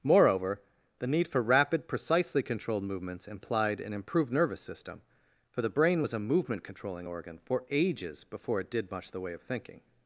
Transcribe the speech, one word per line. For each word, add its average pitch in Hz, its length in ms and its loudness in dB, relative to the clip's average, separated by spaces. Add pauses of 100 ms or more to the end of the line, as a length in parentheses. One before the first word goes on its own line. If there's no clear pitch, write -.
Moreover, 101 580 6 (380)
the 127 80 -2
need 160 200 2
for 131 140 2
rapid 139 460 4
precisely 156 560 0
controlled 107 400 -2
movements 92 440 -6
implied 107 520 -2
an 104 140 -6
improved 120 380 0
nervous 131 300 0
system, - 400 -12 (480)
for - 120 -4
the 113 80 0
brain 165 340 4
was 139 120 0
a 113 60 -4
movement 117 440 0
controlling 90 460 -10
organ 85 380 -10
for 127 260 -2
ages 139 540 -2
before 107 360 -4
it 92 100 -8
did 107 200 -4
much 92 200 -8
the 92 100 -8
way 90 120 -6
of 82 80 -12
thinking. - 400 -10 (240)